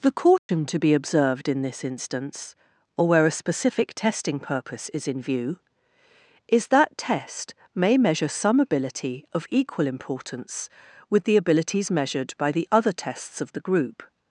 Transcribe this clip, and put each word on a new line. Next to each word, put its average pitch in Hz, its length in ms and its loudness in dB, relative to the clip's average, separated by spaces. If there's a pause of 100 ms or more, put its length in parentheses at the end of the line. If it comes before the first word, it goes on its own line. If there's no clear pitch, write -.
The 277 100 2
caution 269 540 2
to 156 140 -4
be 151 160 6
observed 139 520 0
in 135 140 -2
this 131 220 -6
instance, 131 720 -8 (420)
or 170 100 2
where 165 200 6
a 156 40 2
specific - 640 -2
testing - 460 -4
purpose - 500 -8
is - 180 -6
in 131 140 -6
view, 131 380 -4 (880)
is 233 220 2
that 285 280 2
test - 560 -6 (220)
may 202 240 4
measure 160 280 2
some 220 320 2
ability 135 720 -2
of 165 200 -4
equal 247 340 0
importance - 840 -8 (420)
with 208 140 2
the 214 120 4
abilities 180 540 2
measured 135 480 -2
by 147 120 0
the 165 200 -2
other 220 200 4
tests - 500 -10
of 131 100 -8
the - 80 -10
group. 147 420 -2 (300)